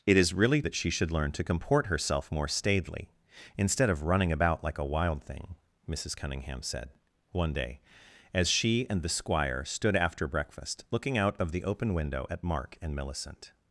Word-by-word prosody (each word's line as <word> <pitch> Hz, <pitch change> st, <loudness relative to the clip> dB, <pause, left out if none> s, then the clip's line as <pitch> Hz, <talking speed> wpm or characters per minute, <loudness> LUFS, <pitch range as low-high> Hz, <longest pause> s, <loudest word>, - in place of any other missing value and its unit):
"It 100 Hz, -1 st, +8 dB
is 90 Hz, -2 st, +7 dB
really 120 Hz, +11 st, +5 dB
that -, -, -4 dB
she 85 Hz, -, +1 dB
should 85 Hz, 0 st, 0 dB
learn 75 Hz, -3 st, 0 dB
to 80 Hz, -, -3 dB
comport 115 Hz, -, +2 dB
herself 75 Hz, -5 st, -1 dB
more 75 Hz, -2 st, -1 dB
staidly, 95 Hz, +4 st, 0 dB, 0.5 s
instead 100 Hz, 0 st, +4 dB
of 75 Hz, -5 st, 0 dB
running 90 Hz, 0 st, +3 dB
about 80 Hz, 0 st, +2 dB
like -, -, -4 dB
a 75 Hz, -, -3 dB
wild 80 Hz, +1 st, -1 dB
thing," 90 Hz, 0 st, -13 dB, 0.3 s
Missus -, -, -4 dB
Cunningham 65 Hz, -2 st, -8 dB
said, 60 Hz, 0 st, -5 dB, 0.4 s
one 80 Hz, -4 st, -1 dB
day, 65 Hz, -3 st, -4 dB, 0.5 s
as 90 Hz, -2 st, +4 dB
she 115 Hz, +6 st, +4 dB
and 95 Hz, -5 st, 0 dB
the 85 Hz, -, -4 dB
Squire 75 Hz, -6 st, 0 dB
stood -, -, +1 dB
after -, -, +1 dB
breakfast -, -, -5 dB
looking 125 Hz, +1 st, 0 dB
out 100 Hz, 0 st, +2 dB
of 85 Hz, -4 st, -1 dB
the 90 Hz, 0 st, -3 dB
open 100 Hz, +2 st, -1 dB
window 70 Hz, -6 st, -3 dB
at -, -, -8 dB
Mark -, -, -3 dB
and 75 Hz, -3 st, -5 dB
Millicent. 70 Hz, 0 st, -8 dB
85 Hz, 190 wpm, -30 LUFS, 75-95 Hz, 0.5 s, It